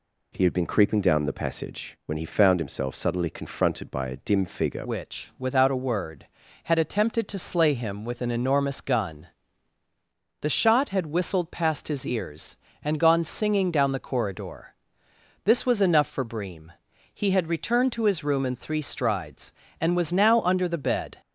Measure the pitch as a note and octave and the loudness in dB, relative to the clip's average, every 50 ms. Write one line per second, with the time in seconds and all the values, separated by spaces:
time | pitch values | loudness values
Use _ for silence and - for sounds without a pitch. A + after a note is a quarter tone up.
0 | _ _ _ _ _ _ - - F#2+ F2+ - F2+ F2 - - - G#2 G2 - G#2+ | _ _ _ _ _ _ 0 2 2 2 4 0 -2 2 4 4 4 4 4 2
1 | F#2 F#2 D#2 D2+ D2+ C#2+ - - E2 C2+ - - - G1+ - - - - - _ | 4 4 4 4 2 -2 -2 -2 -4 -4 -4 -4 -8 -8 -8 -12 -12 -14 -16 _
2 | _ - D#2 D#2 E2 - - - G#2 F#2+ F#2 F2 D#2 D2 - - C#2 C2+ - - | _ -6 -4 -4 -4 -4 2 4 6 6 6 4 0 -4 -4 -4 -4 -4 -4 -2
3 | - F2 D#2+ F2+ E2+ D#2+ _ - D#2+ - - - F#2 E2+ E2 - D#2 C2 - C2+ | -4 -2 0 0 -2 -2 _ -6 -10 -10 0 2 2 2 2 -2 -8 -6 -6 -4
4 | C2 B1+ C2 C2 _ - G#2 G2 F#2+ F2+ - - E2 C#2+ - - - B2 A#2 F#2+ | -4 -4 -6 -8 _ 0 2 2 2 -2 -2 -2 -2 -2 -2 -4 -6 -4 -6 -6
5 | D#2+ _ - - - - _ - B2+ C3 C3 C3+ C3 C3+ C3+ B2+ C3 C3 A#2 G2+ | -6 _ -12 -14 -14 -16 _ -6 -6 -2 2 2 2 2 2 -2 -2 -2 -2 -2
6 | F2 D#2+ D#2 D2+ - _ _ _ _ - - - _ - E3+ D#3+ D#3+ - - G#3 | -2 -6 -10 -14 -20 _ _ _ _ -20 -20 -20 _ 0 0 0 0 0 0 0
7 | G#3+ A#3 - A3+ G#3 - - F#3 - - - F3 E3 D#3 C#3+ A#2+ B2 G#2 G2 G#2 | 0 2 0 -2 -4 -2 -6 -8 -8 -4 0 2 2 2 2 0 -2 -4 -4 -4
8 | G#2+ A#2 A#2+ - B2 A#2+ A#2+ A#2 B2 C3 C#3 C#3+ C#3 C#3 C#3 - - - C3 A2+ | -6 -6 -4 -2 -2 -2 0 0 2 2 2 2 2 0 -4 -6 -2 0 0 0
9 | G2 - D#2 D2+ E2+ - _ _ _ _ _ _ _ _ _ _ _ _ _ _ | 0 -2 -6 -10 -16 -20 _ _ _ _ _ _ _ _ _ _ _ _ _ _
10 | _ _ _ _ _ _ _ _ - D3+ - - - A3+ A3+ B3+ C#4+ - F#3+ G3 | _ _ _ _ _ _ _ _ -4 -2 -2 2 2 4 4 2 0 0 -2 -4
11 | E3+ D3+ D3 F3 F3+ - - F#3 E3+ _ - - E3+ D#3+ D3+ - - - D3+ C3 | -2 0 -2 -2 -2 0 -2 -2 -2 _ -4 -2 -2 -2 -2 -2 -4 -4 -4 -4
12 | - - B2 A2+ F#2 D#2 D2 - - - - _ _ _ _ _ - D3+ D#3 D3 | -2 -4 -2 -2 -4 -6 -10 -14 -16 -18 -18 _ _ _ _ _ -4 -4 -2 2
13 | E3 D#3+ E3 E3 E3+ - - - G#3+ G#3+ G#3 G3+ F#3+ F3+ D#3+ D3 C#3 C3+ C3+ C3 | 4 4 4 4 0 -4 -4 -2 0 0 2 2 0 2 2 2 2 2 0 -4
14 | - - C#3 B2 A2+ G2+ F#2 G#2+ G2+ F2 D2 B1 A1 - _ _ _ _ _ _ | -4 -4 -2 -2 -2 -2 -4 -6 -8 -10 -10 -12 -16 -20 _ _ _ _ _ _
15 | _ _ _ _ _ _ _ _ _ G3+ A#3+ - - B3+ A#3+ G3 G3+ F3+ E3 D3+ | _ _ _ _ _ _ _ _ _ 2 2 4 4 0 2 4 4 4 6 4
16 | D3 - - - B2+ A2+ A#2 A2 G2+ F#2+ F2 D#2 D#2 F2 - _ _ _ _ _ | 4 2 -2 -4 -4 -4 -4 -6 -6 -6 -8 -12 -14 -18 -20 _ _ _ _ _
17 | _ _ _ - G#3 G3 F#3 F#3+ E3+ D#3 E3+ D#3 - - A#3 A#3+ B3+ C4 - A#3 | _ _ _ -2 0 2 2 2 2 0 -4 -4 -2 0 2 2 2 2 0 2
18 | A3 G#3 F#3+ - C#3+ C#3+ C#3+ C3+ C3+ B2+ B2+ - - - D#3 D#3 C#3 - - - | 0 2 0 2 0 0 2 2 2 0 -2 -4 -4 -4 -2 -2 -2 -4 -4 0
19 | B2+ A2+ G#2 F#2 D#2+ D2+ C#2+ - - - _ _ _ - _ _ E3 E3+ F3 F3 | 0 2 2 0 -2 -8 -12 -16 -20 -20 _ _ _ -20 _ _ 0 2 2 2
20 | E3+ - F3 F#3+ G3+ A3 A#3 A#3 - F3 F#3 F3+ F3+ F3 E3+ D#3 C3 C3 A2 F#2+ | 0 2 2 4 4 4 4 4 2 2 0 2 0 0 -2 -2 0 0 0 0
21 | D#2+ D2 - - _ _ | -2 -6 -12 -18 _ _